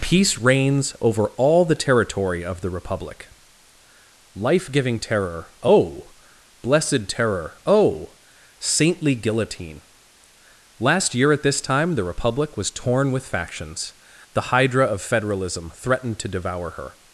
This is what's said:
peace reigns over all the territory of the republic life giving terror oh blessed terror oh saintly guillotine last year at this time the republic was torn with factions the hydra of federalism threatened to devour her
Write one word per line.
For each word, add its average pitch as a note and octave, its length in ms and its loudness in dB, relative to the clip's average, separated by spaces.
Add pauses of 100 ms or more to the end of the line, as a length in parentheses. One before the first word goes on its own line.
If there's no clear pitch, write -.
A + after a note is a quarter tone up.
peace F#3+ 380 2
reigns C3+ 600 2
over G#2+ 320 2
all D#3 320 4
the D#3+ 120 2
territory G2 680 0
of F2 180 -8
the F#2 100 -4
republic F2+ 580 -10 (1040)
life C3+ 380 0
giving B2+ 280 0
terror F#2 640 -4
oh A#2 520 2 (480)
blessed C3 460 0
terror G2 580 -4
oh C#3+ 520 2 (420)
saintly D3+ 560 2
guillotine G#2 680 -4 (960)
last D3+ 340 2
year C3 180 4
at C#3+ 120 0
this C#3 180 2
time D3+ 320 0
the A2+ 100 0
republic A#2+ 540 -2
was G2+ 140 -4
torn C3 420 0
with C3 160 -4
factions D#2+ 680 -8 (400)
the - 180 -2
hydra C3 340 4
of G#2 160 -2
federalism F#2+ 680 -2
threatened B2 500 -4
to - 80 -8
devour F2+ 440 -6
her - 280 -14 (140)